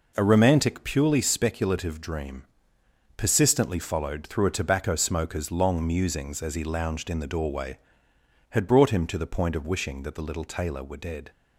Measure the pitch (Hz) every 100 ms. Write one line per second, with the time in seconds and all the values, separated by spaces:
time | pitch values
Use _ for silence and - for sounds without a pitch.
0 | _ - 101 110 117 151 120 - - 135
1 | 151 147 - - 117 - 98 92 90 80
2 | 80 80 69 65 - _ _ _ _ _
3 | _ - 104 - 147 - 92 87 - 80
4 | 73 76 - - 95 - 90 92 - 82
5 | - 85 80 78 73 85 95 85 82 87
6 | 92 82 69 73 80 80 78 82 82 78
7 | - 82 73 82 78 69 67 65 _ _
8 | _ _ _ _ _ 120 90 127 143 98
9 | 80 80 80 - 87 78 73 92 - 67
10 | 71 76 78 82 76 - 87 67 67 71
11 | 85 76 71 _ _